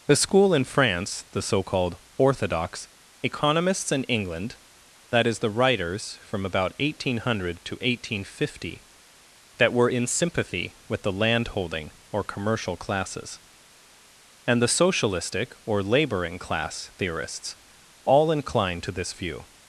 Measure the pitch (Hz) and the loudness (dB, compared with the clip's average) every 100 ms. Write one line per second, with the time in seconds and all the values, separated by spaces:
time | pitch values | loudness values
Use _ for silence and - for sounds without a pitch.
0 | - 147 - 196 196 156 127 - 127 87 | 4 4 6 6 6 4 2 4 4 2
1 | 101 - - - - 104 - 95 90 87 | -4 -8 -6 -6 0 0 2 0 0 -4
2 | - - 135 131 98 82 85 - - - | -12 2 2 4 -2 -2 -4 -10 -16 -20
3 | - - 123 - 147 160 180 190 - 143 | -20 -6 -4 0 2 2 2 -2 -2 -2
4 | 127 117 92 82 107 - - - - - | 0 0 0 -6 -8 -10 -20 -20 -20 -20
5 | - 120 117 110 113 107 131 113 85 101 | 0 2 2 0 -2 2 2 2 0 -4
6 | - - - 104 95 95 92 - 147 151 | -8 -14 -8 -4 -2 0 -2 -2 -4 -2
7 | 139 117 123 110 90 85 - - 127 120 | -4 -2 0 -2 -2 -6 -10 -4 -2 -2
8 | - 104 95 - 151 - 90 - - - | -4 -6 -6 -6 -6 -6 -12 -12 -20 -20
9 | - - - - - - 120 123 120 123 | -20 -20 -20 -20 -20 2 4 6 4 2
10 | 120 - 170 - 104 90 90 - - 110 | -2 0 0 -2 -4 -4 -6 -10 -8 -4
11 | 107 95 110 117 117 104 87 82 73 - | -2 2 2 2 0 -4 -4 -6 -8 -16
12 | - 104 - - 104 113 - 87 - 98 | -6 -6 -4 -4 -2 -2 -2 -6 -4 -4
13 | 95 - - - - - - - - - | -4 -8 -12 -18 -20 -20 -20 -20 -20 -20
14 | - - - - - 120 120 - 180 180 | -20 -20 -20 -8 0 2 4 4 4 4
15 | 113 90 - 92 120 - - 101 98 127 | 0 -2 -4 -4 -4 -8 -2 0 4 2
16 | 151 98 87 90 - 87 78 - - - | 2 -2 -4 -6 -6 -4 -4 -8 -14 -6
17 | 95 80 60 - - - - - - - | -4 -4 -8 -10 -12 -14 -20 -20 -20 -6
18 | - 135 160 151 - 120 95 87 - 95 | 4 4 4 0 0 0 0 -2 -6 -6
19 | 87 - 90 67 - - | -8 -6 -8 -8 -14 -20